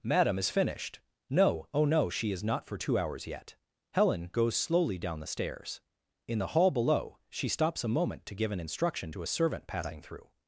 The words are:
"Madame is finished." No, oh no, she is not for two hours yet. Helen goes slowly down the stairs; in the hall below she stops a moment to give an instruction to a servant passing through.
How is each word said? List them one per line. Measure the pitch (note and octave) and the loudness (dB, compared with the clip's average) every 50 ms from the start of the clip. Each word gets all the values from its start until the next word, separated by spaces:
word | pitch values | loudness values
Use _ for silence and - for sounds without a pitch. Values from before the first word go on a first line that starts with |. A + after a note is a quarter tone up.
| - | 0
"Madame | A2+ C#3+ F3+ E3 A#2 F#2 F#2+ | 2 4 4 4 4 4 2
is | F#2+ - | -2 0
finished." | - G3 F3+ A2 D2+ - - - - - _ _ _ _ _ _ | 2 2 2 2 -2 -4 -8 -10 -12 -16 _ _ _ _ _ _
No, | C3 E3 G3 D3 F2 D#2+ - _ - | 4 4 4 4 4 0 -6 _ 0
oh | C#3+ D3+ | 2 2
no, | C#3+ D#3 D#3+ A#2 F2 | 4 4 2 2 2
she | - - A2+ G#2 | 0 -2 0 0
is | G2 F2 G#2 | -2 0 0
not | A2 A#2+ A#2+ - | 0 0 -2 -2
for | - G#2+ | -6 -8
two | F#2+ - - B2 | -6 0 0 2
hours | G2+ F2 D#2 C#2+ C#2 - | 2 2 0 -4 -6 -6
yet. | - D2+ - - - - _ _ _ _ _ _ _ - | -8 -8 -8 -10 -16 -20 _ _ _ _ _ _ _ 2
Helen | F#3+ G#3+ F#3 A2 F2 E2+ F2 | 2 4 4 2 0 -4 -2
goes | - A#2 A#2 A#2 - | 0 2 2 2 2
slowly | - - - E3 F3+ F3 B2 F#2+ | -2 -2 2 2 2 2 2 0
down | F2+ F#2 F2+ D#2+ D#2 | -2 -2 -4 -4 -4
the | D2+ | -6
stairs; | - - - G2 D#2+ C2+ - - - - - _ _ _ _ _ _ _ _ _ | -8 -4 -4 -4 -4 -4 -8 -10 -12 -12 -12 _ _ _ _ _ _ _ _ _
in | - A#2 A2 | -4 -2 -2
the | F#2+ | -2
hall | - - D#3+ F3+ F#3+ | 2 2 4 4 4
below | C#3 B2+ A2+ C#3 D3+ F#2+ A#1 - - _ _ _ | 4 2 2 4 2 2 0 -4 -12 _ _ _
she | - - - | -8 -4 -2
stops | A2 - - D#3 E3+ D#3+ - - | -2 0 2 0 0 0 -2 -2
a | |
moment | A2 A2+ D3+ D#3+ C3 E2 C2+ _ | 0 0 0 0 -2 -4 -8 _
to | - G2+ | -12 -2
give | G2 A2 G#2 | -2 -2 0
an | G#2 F#2 | 0 -2
instruction | E2+ D#2+ - - E3 E3 - - - E2 | -4 -6 -2 0 0 0 0 -4 -8 -6
to | D#2 G2 | -6 -6
a | E2+ | -6
servant | - - - E3 D#3+ A#2 D#2 - | -4 0 0 0 0 0 -4 -6
passing | - - F2+ E2 D#2+ D2+ D#2 | -6 -4 -4 -4 -4 -8 -10
through. | - - E2 - - _ _ _ _ | -12 -12 -14 -14 -14 _ _ _ _